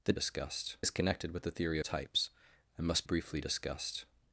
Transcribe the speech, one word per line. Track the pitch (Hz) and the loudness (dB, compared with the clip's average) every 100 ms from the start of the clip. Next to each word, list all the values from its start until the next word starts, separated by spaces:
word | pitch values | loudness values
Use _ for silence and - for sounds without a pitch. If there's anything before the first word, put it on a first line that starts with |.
The | - | 2
discussed | - - - 69 - - - | 2 0 -2 -4 -6 -8 -2
is | - | -2
connected | - 92 - 82 | 2 2 2 -2
with | 87 | -4
the | 85 | -4
theory | - 85 78 | 0 2 2
types, | - 76 - - - _ - - _ - | 2 -2 0 -2 -2 _ -20 -20 _ -2
and | 85 | 2
must | - | 2
briefly | - 85 - 76 | 4 0 2 -4
discussed. | 69 - 69 71 - - - _ _ | -2 -2 -2 -2 -4 -6 -12 _ _